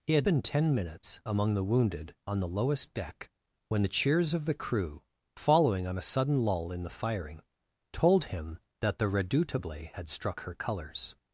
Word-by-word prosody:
He 160 - 0
had 150 +3 +4
been 165 -10 +3
ten 150 0 +3
minutes 85 -8 -4
among 105 0 +1
the 100 - 0
wounded 100 -7 0
on 100 -1 -1
the 90 - -3
lowest 130 +10 -1
deck - - -9 0.4
when 105 -2 +1
the 100 - +2
cheers 150 - +3
of 160 -3 -1
the 155 - +1
crew, 90 - -4 0.3
following 150 - +4
on 90 0 -4
a 90 - +2
sudden 135 +1 +3
lull 90 -5 -1
in 90 0 -6
the 85 - -7
firing, 90 -9 -5 0.5
told 180 +3 +5
him 80 -2 -8 0.2
that - - 0
the 110 - +1
"Redoutable" 90 - -1
had 85 -3 -8
struck - - -3
her - - -9
colours. - - -5
100 Hz, 185 wpm, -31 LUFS, 90-140 Hz, 0.5 s, told